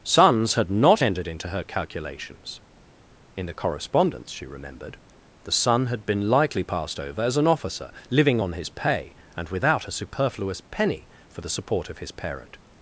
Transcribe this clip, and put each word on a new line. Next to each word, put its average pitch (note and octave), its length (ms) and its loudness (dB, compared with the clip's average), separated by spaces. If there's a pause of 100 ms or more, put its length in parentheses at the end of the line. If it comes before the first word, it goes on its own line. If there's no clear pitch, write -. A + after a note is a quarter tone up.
Sons A#2+ 520 6
had G2 160 2
not D3 320 6
entered F2+ 260 0
into E2 220 -8
her F2 140 -4
calculations. - 960 -10 (720)
In F#2 120 -6
the E2+ 60 -8
correspondence, F#2+ 800 -2
she - 140 -12
remembered, C#2 520 -14 (460)
the - 80 -10
son B2 360 4
had A#2 180 -4
been G2+ 240 0
lightly C3 340 4
passed D#2+ 360 -4
over D2 220 -6
as B2 160 0
an D3 100 4
officer - 440 0 (200)
living C3 300 4
on F2+ 140 -2
his E2+ 160 -6
pay F#2+ 440 -4 (220)
and E2+ 140 -6
without A#2 380 0
a G2 40 -10
superfluous G#2 680 -4
penny - 460 -2 (220)
for - 120 -12
the E2+ 80 -8
support F#2+ 400 -4
of D#2+ 100 -12
his F2 120 -10
parent. C#2 460 -10 (240)